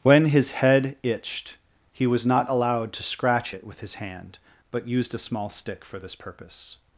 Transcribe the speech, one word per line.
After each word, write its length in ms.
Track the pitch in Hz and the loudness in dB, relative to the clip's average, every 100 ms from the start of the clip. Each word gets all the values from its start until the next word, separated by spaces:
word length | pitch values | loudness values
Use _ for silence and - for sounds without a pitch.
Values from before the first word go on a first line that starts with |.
When 220 | 131 147 | 8 8
his 260 | 160 143 127 | 8 4 2
head 440 | - 131 135 131 - | 2 4 4 2 -4
itched 540 | 123 107 - - - - _ _ _ | -4 -4 -6 -10 -12 -20 _ _ _
he 140 | - | -2
was 200 | 127 120 | 0 2
not 240 | 117 123 123 | 4 2 2
allowed 440 | 127 120 117 113 | 0 0 0 -4
to 100 | - | -8
scratch 520 | - - 127 120 - | -8 -2 2 2 -2
it 120 | 95 | -12
with 160 | - - | -14 -14
his 140 | 104 | -14
hand 440 | - 101 90 92 - _ _ _ | -10 -10 -12 -14 -20 _ _ _
but 160 | 120 120 | -8 -2
used 280 | 123 117 | -2 -2
a 40 | 113 | -6
small 300 | - 113 104 | -6 -6 -6
stick 360 | - - 95 | -8 -10 -12
for 140 | - 98 | -12 -14
this 160 | 92 | -12
purpose. 640 | - 95 87 - - - - _ | -14 -16 -16 -16 -12 -12 -14 _